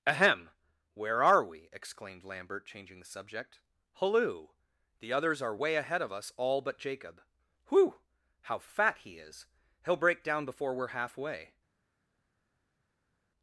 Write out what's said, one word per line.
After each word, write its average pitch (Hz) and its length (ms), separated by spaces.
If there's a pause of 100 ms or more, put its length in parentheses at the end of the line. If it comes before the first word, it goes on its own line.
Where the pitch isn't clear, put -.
"Ahem! 147 420 (440)
Where 110 300
are 175 200
we?" 82 280
exclaimed 95 520
Lambert, 95 420
changing 95 340
the 87 60
subject. 104 560 (320)
"Halloo! 185 560 (500)
The 113 140
others 151 280
are 113 140
way 147 220
ahead 151 260
of 123 100
us 101 260
all 131 240
but 131 180
Jacob. 131 420 (460)
Whew! 370 340 (420)
How 110 160
fat - 400
he 87 200
is! 78 280 (380)
He'll 151 120
break 165 260
down 151 220
before 131 300
we're 127 120
halfway." 123 680 (1900)